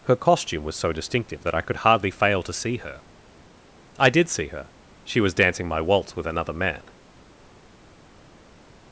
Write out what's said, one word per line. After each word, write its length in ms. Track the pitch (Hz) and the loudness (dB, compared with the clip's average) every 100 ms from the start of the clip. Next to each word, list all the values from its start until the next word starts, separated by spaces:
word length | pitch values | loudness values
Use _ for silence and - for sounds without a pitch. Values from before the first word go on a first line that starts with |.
Her 100 | - | 2
costume 480 | 127 - 170 - 80 | 2 4 2 0 -6
was 120 | 76 | -6
so 160 | - 87 | -4 -4
distinctive 520 | 80 - 123 - 76 | -4 -4 -4 -4 -6
that 120 | 87 | -4
I 60 | 80 | -4
could 160 | - 117 | -4 0
hardly 340 | 110 113 98 | 2 2 0
fail 300 | - 104 98 | 0 2 2
to 100 | 85 | -4
see 240 | 87 120 120 | -8 -6 -6
her. 240 | 76 67 - - - - - - - - - - | -10 -16 -20 -20 -20 -20 -20 -20 -20 -20 -20 2
I 100 | 135 | 4
did 200 | 143 170 | 4 0
see 180 | - 73 | -2 -6
her. 220 | 73 67 - - - | -8 -14 -20 -20 -20
She 180 | - 127 | -4 2
was 120 | 98 | 2
dancing 340 | 87 92 87 87 | 6 4 4 -4
my 140 | 80 | -2
waltz 340 | 80 98 - | 2 2 2
with 100 | - | -8
another 280 | 82 82 82 | -6 -4 -4
man. 380 | 80 92 73 - - - - - - - - - - - - - - - - - - - - - | -4 -4 -4 -16 -20 -20 -20 -20 -20 -20 -20 -20 -20 -20 -20 -20 -20 -20 -20 -20 -20 -20 -20 -20